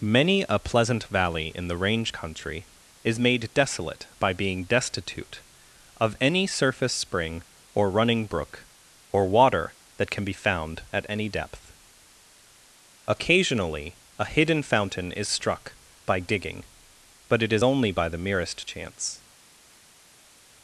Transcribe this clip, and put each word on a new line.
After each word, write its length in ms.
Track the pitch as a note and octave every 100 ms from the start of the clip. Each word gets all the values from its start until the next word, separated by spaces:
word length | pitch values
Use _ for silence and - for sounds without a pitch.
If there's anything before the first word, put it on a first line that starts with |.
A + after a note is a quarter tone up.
Many 400 | G#2+ A#2 E3 G3 -
a 80 | G#2
pleasant 460 | - A#2+ A#2 A#2
valley 480 | - G2 F2+ E2 D#2+
in 140 | F2 F2+
the 100 | F2
range 380 | G2 A2+ A2
country 540 | - E2+ D#2 - D#2 - - - -
is 160 | - A2+
made 340 | B2 B2 A2+
desolate 540 | - C#3 - D#2+ - - -
by 140 | G2
being 320 | F#2 F#2+ F#2
destitute 800 | F2+ B2 - - E2+ - - - - - - - - -
of 180 | A2+ F#2+
any 260 | C3 F3+ F#3+
surface 460 | - C3+ - C3
spring 500 | - - F#2 D#2+ E2 - - -
or 180 | - G2+
running 340 | G2+ A#2 A2+
brook, 400 | G#2+ E2 - - - - - - -
or 160 | G2 F#2+
water 480 | G#2+ C3 F#2+ - - - -
that 120 | G2+
can 140 | -
be 80 | G2+
found 520 | F#2+ G#2+ F2+ D#2 D#2+ -
at 120 | G2+ G2
any 220 | G#2 G#2+
depth. 420 | F#2 D#2 - - - - - - - - - - - - - - - -
Occasionally 880 | G#2+ - F3+ F3+ A#2+ F2 D2+ D2 - - -
a 80 | -
hidden 340 | - D#3+ D#3+
fountain 520 | - A2+ G2+ - F2+
is 160 | - G#2
struck 480 | - A2 E2+ - - - -
by 160 | - F#2+
digging, 460 | F2+ G#2 E2 F#2 - - - - - - -
but 140 | A#2
it 100 | A2
is 140 | A2
only 300 | B2 C#3 A2+
by 160 | F2+ E2
the 100 | E2
merest 480 | F#2+ G2 E2+ - -
chance. 580 | - E2 - - - - - - - - - - - - - - - - -